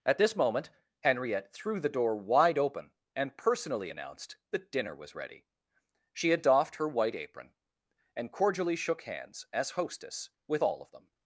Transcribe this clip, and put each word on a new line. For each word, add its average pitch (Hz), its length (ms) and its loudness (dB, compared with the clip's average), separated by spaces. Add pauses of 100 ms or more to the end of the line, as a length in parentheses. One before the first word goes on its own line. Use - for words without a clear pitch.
At 139 120 2
this 208 180 2
moment 127 360 0 (320)
Henriette 123 500 0
threw 214 260 -4
the 147 100 0
door 120 260 2
wide 135 420 4
open, 139 340 -2 (240)
and 135 220 -4
personally 117 540 -2
announced 73 480 -12 (140)
that - 200 -6
dinner 104 240 -4
was 73 200 -16
ready. 67 300 -12 (680)
She - 160 0
had 165 120 4
doffed 139 340 6
her 156 120 -2
white 117 280 0
apron, 69 380 -12 (640)
and 120 160 -6
cordially 180 440 0
shook 165 280 -2
hands, 76 500 -12
as 127 180 -2
hostess, - 600 -8 (160)
with 151 160 0
all 85 200 0
of 69 100 -18
them. - 200 -20 (140)